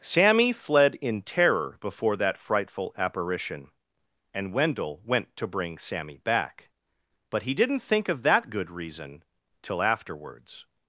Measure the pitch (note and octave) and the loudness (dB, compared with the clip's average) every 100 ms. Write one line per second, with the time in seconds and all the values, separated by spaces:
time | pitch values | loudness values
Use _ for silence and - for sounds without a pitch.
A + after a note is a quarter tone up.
0 | - E3 G3+ A3 A#3+ A#3 - D3 C#3+ - | 2 4 6 6 2 0 2 6 6 4
1 | C3 G#2+ - - F3 F#2+ C#2 - G#2 - | -4 -4 -4 2 2 2 -2 -6 -10 0
2 | A2 G2+ G2 - - G#2 G2 - F#2 - | 0 2 0 -2 -2 -2 -2 -6 -8 -4
3 | F#2 F#2 F2 F2+ - D2+ C#2 _ _ _ | -4 -2 -4 -4 -4 -10 -12 _ _ _
4 | _ _ _ G2 G2 G#2 D#3+ A2+ D#2 D2+ | _ _ _ -8 -4 0 0 0 -6 -6
5 | A2+ B2 - - A2 F#2+ F2 E2 - F2+ | -2 -2 -2 -8 -6 -4 -4 -8 -8 -8
6 | D2+ C#2+ - A2+ C#2+ - _ _ _ _ | -8 -8 0 0 -2 -12 _ _ _ _
7 | _ _ _ A2 A2+ C#3 B3 C#4 - G#3+ | _ _ _ -6 -4 0 0 0 0 0
8 | G3+ C#3+ C3+ G#3 F#3+ G#2+ E2+ F2 E2 D#2 | 0 0 2 2 0 -6 -6 -8 -10 -10
9 | C#2+ C#2 _ _ _ _ - F2+ G2+ A2 | -14 -16 _ _ _ _ -8 -2 0 0
10 | - D#2 D2 A#1 B1 - - _ | -6 -12 -12 -16 -20 -20 -20 _